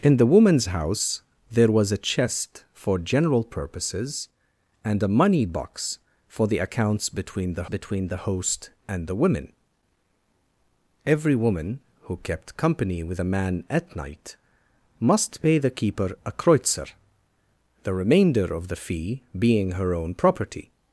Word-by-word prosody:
In 145 -2 +7
the 120 - +7
"woman's 185 - +7
house" 90 -4 -1 0.3
there 115 -1 +6
was 110 -2 +3
a 100 - +1
chest 100 - -2
for 95 - -2
general 125 - +2
purposes, 115 - -6 0.5
and 105 -1 -1
a - - +2
money 145 - +4
box 85 - -6 0.3
for 110 - 0
the - - 0
accounts 105 +3 -1
between 95 -2 -6
the 85 +2 -8
between 100 -1 -5
the 90 +2 -7
host 90 -7 -2 0.2
and 90 -5 -6
the - - -4
women. - - +1 1.5
Every 150 0 +3
woman 115 - -1 0.2
who - - -8
kept - - -8
company 120 - -1
with 85 +2 -7
a 90 -1 -2
man 95 -2 -2
at 165 +4 -3
night 75 -3 -12 0.6
must 215 - +2
pay 160 -1 +5
the 130 -4 0
keeper 100 -5 -3
a - - -6
kreutzer, - - +3 1.0
the 95 - -3
remainder 105 - +4
of 85 +2 -7
the 90 - -6
fee 90 +10 -7
being 105 -3 +3
her 90 0 -2
own 85 +1 -4
property. - - 0
105 Hz, 145 wpm, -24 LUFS, 90-125 Hz, 1.5 s, In